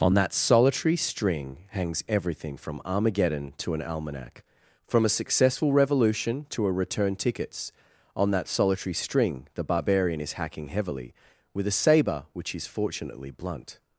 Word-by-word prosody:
On 95 +1 +5
that 100 -1 +3
solitary 135 +2 +5
string 85 - -2
hangs 85 -5 -3
everything 85 -8 -2
from - - -9
Armageddon 95 -8 0
to 85 - -3
an 80 - -3
almanac, 75 -7 -8 0.4
from 115 -1 +4
a 110 - +3
successful 130 +6 +3
revolution 135 -1 +3
to 110 - 0
a 95 - +1
return 95 +1 -1
tickets. 120 +3 -4 0.4
On 100 0 +2
that 95 -2 -1
solitary 95 -2 +1
string 80 - 0
the - - -3
Barbarian 85 -2 +1
is 75 - -5
hacking 75 -2 -7
heavily, 70 -8 -5 0.4
with 100 +1 -3
a - - 0
sabre 100 - +4
which - - -6
is - - -5
fortunately 70 +1 -5
blunt. - - -10
95 Hz, 150 wpm, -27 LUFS, 80-115 Hz, 0.4 s, On